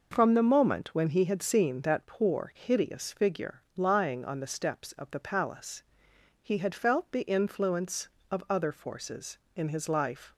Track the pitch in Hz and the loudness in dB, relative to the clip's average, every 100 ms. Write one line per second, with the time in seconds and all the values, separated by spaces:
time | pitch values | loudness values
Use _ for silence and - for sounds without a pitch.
0 | _ - 226 233 233 277 226 90 - 165 | _ 4 6 6 6 6 4 2 -2 0
1 | 160 170 180 196 - 233 156 127 156 156 | 2 2 2 0 2 2 2 0 -2 -2
2 | - - 208 143 - - - 247 - - | -4 0 0 0 -4 -12 0 0 0 -4
3 | - - 202 156 - - _ - 185 202 | -12 0 0 0 -10 -10 _ -2 2 2
4 | 170 123 - 139 131 - 165 - - - | 2 -4 -6 -8 -8 -4 -4 -4 -14 -14
5 | 139 143 - 196 139 - - - _ _ | -10 -10 -4 -4 -4 -8 -14 -16 _ _
6 | _ _ _ _ - 208 196 - 240 277 | _ _ _ _ -4 -2 -2 0 0 0
7 | - 254 - 190 202 - 190 175 185 - | -2 -6 0 0 0 0 0 0 -4 -8
8 | - _ _ 190 - 190 160 - 131 117 | -10 _ _ -8 -2 -2 -2 -6 -12 -10
9 | - 117 - - _ - 156 156 156 156 | -12 -12 -12 -18 _ -6 -4 -4 -2 0
10 | 135 131 - | -2 -6 -16